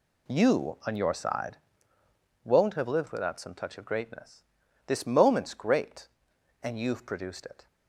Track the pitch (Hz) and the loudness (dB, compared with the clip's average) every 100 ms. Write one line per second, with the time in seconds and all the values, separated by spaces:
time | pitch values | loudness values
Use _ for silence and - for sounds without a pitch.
0 | _ _ - 135 247 135 69 - - 107 | _ _ -6 2 4 4 0 -6 -6 0
1 | 90 87 - - - - _ _ _ _ | 0 0 -2 -4 -6 -12 _ _ _ _
2 | _ _ _ _ 113 131 208 170 120 151 | _ _ _ _ 4 4 4 -2 -2 -2
3 | 143 - 90 85 - 90 90 - 98 110 | -4 -4 -6 -6 -14 -10 -10 -10 -4 -4
4 | 113 - - - _ _ _ _ - 135 | -4 -14 -18 -20 _ _ _ _ -4 -4
5 | - 131 240 220 - - 107 139 - - | 2 6 6 4 -2 -8 0 0 0 -16
6 | - _ _ _ _ _ 120 113 123 120 | -20 _ _ _ _ _ -10 -4 -4 -4
7 | - 92 92 92 - - _ _ | -6 -8 -8 -10 -16 -20 _ _